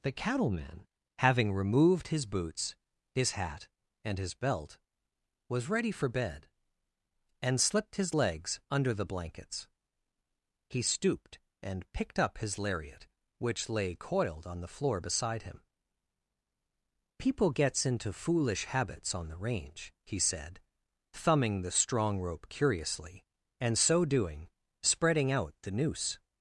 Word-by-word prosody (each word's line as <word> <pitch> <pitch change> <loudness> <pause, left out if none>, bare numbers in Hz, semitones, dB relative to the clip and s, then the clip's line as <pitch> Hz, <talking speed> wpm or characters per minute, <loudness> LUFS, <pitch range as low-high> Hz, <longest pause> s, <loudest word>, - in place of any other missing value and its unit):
The 135 - 0
cattleman, 95 - -2 0.3
having 125 -5 +5
removed 135 - +5
his 155 -4 -1
boots, 90 -6 -3 0.4
his 130 -2 +3
hat, 90 -8 -6 0.4
and 105 -3 -3
his 95 -2 -4
belt, 75 - -3 0.7
was 125 +5 -3
ready 225 +1 +1
for 145 -7 -1
bed, 85 - -4 0.9
and 125 0 +2
slipped 215 +1 +3
his 185 -5 0
legs 100 - 0
under 140 -3 +2
the 105 -2 -3
blankets. 90 -4 -8 1.0
He - - -2
stooped - - +1 0.2
and 95 -1 -8
picked 225 -3 -6
up - - +2
his 105 -3 -4
lariat, 90 -8 -5 0.3
which 120 -1 -2
lay 100 -6 -1
coiled 80 0 -2
on 90 0 -9
the 90 - -11
floor 135 -10 -1
beside 110 +5 -1
him. - - -15 1.5
"People 255 -7 +2
gets 140 -1 +2
into 115 -5 -1
foolish 150 - +1
habits - - -2
on 85 -3 -7
the 80 - -12
range," 90 -8 -6
he - - -6
said, 85 +6 +1 0.5
thumbing 120 - +3
the 90 - -6
strong 105 -1 +3
rope 85 -4 -7
curiously, 90 - -1 0.3
and 115 -3 +2
so 170 +2 +7
doing, 90 - -1 0.3
spreading 155 -5 +5
out 80 - -1
the - - -7
noose. - - -1
110 Hz, 135 wpm, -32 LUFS, 90-140 Hz, 1.5 s, so